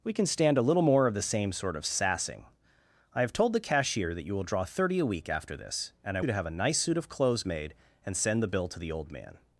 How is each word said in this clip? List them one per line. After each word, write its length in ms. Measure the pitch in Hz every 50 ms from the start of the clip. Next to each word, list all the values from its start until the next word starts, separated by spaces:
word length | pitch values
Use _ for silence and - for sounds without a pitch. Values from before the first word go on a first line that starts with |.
| _
We 100 | 226 214
can 120 | - 202
stand 320 | 160 - - 160 151 143
a 60 | 135 117
little 180 | 131 170 180
more 240 | 170 147 135 139 131
of 80 | 123 104
the 80 | 104
same 300 | 101 - - 107 104 98
sort 240 | 92 - - 95 82
of 100 | 76 73
sassing. 600 | - - - 98 95 90 - - - 58 52 50 - _ _ _ _ _ _ _ _ _ _ _ _ _
I 80 | 131
have 120 | 123 117 -
told 200 | - 214 240 220
the 60 | 226
cashier 560 | - - 151 143 135 - - 117 92 82 85
that 100 | 85 73
you 80 | 82 101
will 100 | 98 95
draw 200 | 87 107 92 92
thirty 360 | - - - 190 180 185 185
a 60 | 160
week 240 | 117 98 82 - -
after 260 | 78 78 - - 73
this, 380 | - 52 50 - - - - _ _ -
and 140 | 101 95
I 40 | 92
you 40 | 92
to 60 | 135 107
have 120 | 101 85
a 60 | 80
nice 260 | 82 85 101 139 160
suit 200 | - - 170 165
of 100 | 170 156
clothes 360 | - - - 139 127 120 113 -
made 300 | 92 85 78 76 78 - _ _ _ _ _ _
and 100 | 101 92
send 260 | - - 110 107 113
the 60 | 113
bill 200 | 98 95 95 90 85
to 100 | - 85
the 120 | 82 80
old 200 | 78 80 78 73
man. 260 | 76 64 - - - - _ _ _